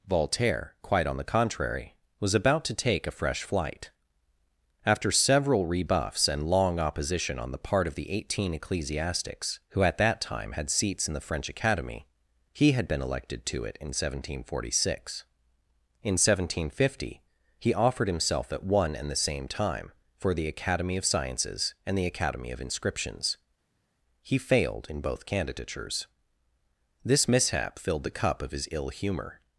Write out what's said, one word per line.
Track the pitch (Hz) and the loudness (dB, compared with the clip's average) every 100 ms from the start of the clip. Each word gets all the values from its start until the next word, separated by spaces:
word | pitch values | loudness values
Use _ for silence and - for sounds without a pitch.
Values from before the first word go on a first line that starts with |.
| - | 0
Voltaire, | 87 76 - 117 64 - _ | 0 0 0 0 0 -6 _
quite | - 98 71 | 0 2 2
on | 67 | -2
the | |
contrary, | 69 113 117 - 60 127 117 _ _ _ | 0 2 2 0 -2 -4 -8 _ _ _
was | 101 | 2
about | 101 131 156 | 4 4 2
to | - | 0
take | 113 123 87 - | -2 0 0 -2
a | |
fresh | - 73 69 | -2 -2 -2
flight. | - 98 78 - - _ _ _ _ _ _ _ _ _ | 0 0 0 -6 -16 _ _ _ _ _ _ _ _ _
After | - 107 107 | 2 2 4
several | - - 139 139 117 85 | 2 6 4 4 2 2
rebuffs | 90 82 90 55 - - | 0 2 2 2 0 0
and | 73 78 | 0 4
long | 92 92 85 | 4 4 2
opposition | 78 - 73 87 - 64 | 0 -2 -2 -2 -2 -4
on | 62 | -6
the | 65 | -8
part | - 101 82 | 0 2 2
of | |
the | 73 - | -4 -4
eighteen | 104 - - 98 | -4 -2 -2 0
ecclesiastics | 78 - 92 71 73 85 - - - - - _ | -2 -2 -2 0 -2 -2 -2 -6 -6 -6 -6 _
who | - | 4
at | 90 - | 4 6
that | 107 - | 2 2
time | - 55 52 | -4 -6 -6
had | - 71 | -6 -2
seats | - 104 90 - | 0 0 -2 -2
in | |
the | 73 | -4
French | - 73 - | -4 -4 -4
Academy, | - 113 95 62 57 - _ _ _ _ | -2 0 0 -4 -10 -14 _ _ _ _
he | - 147 | 4 4
had | 127 85 | 4 0
been | 73 | -2
elected | 65 64 - 62 - | -2 -4 -6 -8 -6
to | 67 | -6
it | 57 - | -6 -8
in | 76 | -6
seventeen | 69 76 69 - 69 | -4 -4 -4 -6 -8
forty | 60 67 58 - 92 | -6 -6 -2 0 0
six. | - - - - _ _ _ _ _ _ _ | -2 -8 -14 -14 _ _ _ _ _ _ _
In | 107 90 | -2 2
seventeen | - 95 87 - 78 | 4 2 0 -2 -4
fifty, | - 135 - 60 58 _ _ _ _ | 2 0 0 -10 -10 _ _ _ _
he | 117 | 0
offered | 101 120 - 104 | 2 2 2 -2
himself | 85 - 73 - | 0 0 0 -2
at | 71 | -6
one | 92 101 82 | 2 4 4
and | 76 73 | -2 -4
the | 69 | -2
same | - 71 67 | -2 -4 -6
time | - 104 60 50 _ _ _ | -2 -2 -2 -10 _ _ _
for | 98 | 2
the | 85 78 | 2 2
Academy | - - 87 90 92 | -2 0 0 0 0
of | |
Sciences | - 85 65 62 - 50 - - | 2 0 0 -4 -4 -2 -4 -4
and | - 95 | -2 0
the | 90 | 0
Academy | - 80 62 62 | 0 -2 -2 -6
of | 62 | -8
Inscriptions; | 65 - 104 - - 50 - - _ _ _ _ _ _ _ _ | -6 -2 -4 -4 -8 -4 -4 -4 _ _ _ _ _ _ _ _
he | - 135 | -2 -2
failed | - 127 69 53 - | 4 4 4 -2 -8
in | 73 | -4
both | 67 60 - | -4 -4 -2
candidatures. | 98 71 - 58 - - - - _ _ _ _ _ _ _ _ _ | -2 -2 -6 -10 -10 -6 -8 -8 _ _ _ _ _ _ _ _ _
This | 110 143 - | 0 2 4
mishap | 123 - 73 52 - | 4 4 -2 -4 -6
filled | - 78 | -4 -2
the | 65 | -4
cup | - 92 - | -2 -2 0
of | 65 | -4
his | 73 - | -6 -4
ill | 78 67 | -4 -4
humor. | - 101 85 50 - _ | -4 -2 -2 -6 -14 _